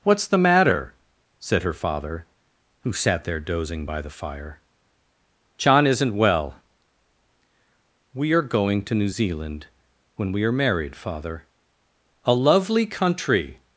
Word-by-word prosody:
'What's 205 0 +4
the 200 -1 +2
matter?' 180 0 +4 0.4
said - - -1
her - - -2
father, 75 +3 -6 0.6
who - - -4
sat - - 0
there 85 -2 -5
dozing 80 -1 -6
by 75 +1 -6
the 75 - -12
fire. 75 +1 -12 1.0
'John 140 +1 +6
isn't 130 -4 +1
well... 100 -10 +2 1.6
We 145 +4 -2
are 165 +1 +5
going 100 -7 -1
to 115 - -3
New 105 -2 0
Zealand 80 -8 -5 0.5
when 95 -3 -4
we 100 +2 -2
are 115 - +1
married, 100 - 0
father. 80 +1 -9 0.8
A 120 - +5
lovely 190 - +3
country! 180 -4 -1
100 Hz, 130 wpm, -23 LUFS, -, 1.6 s, John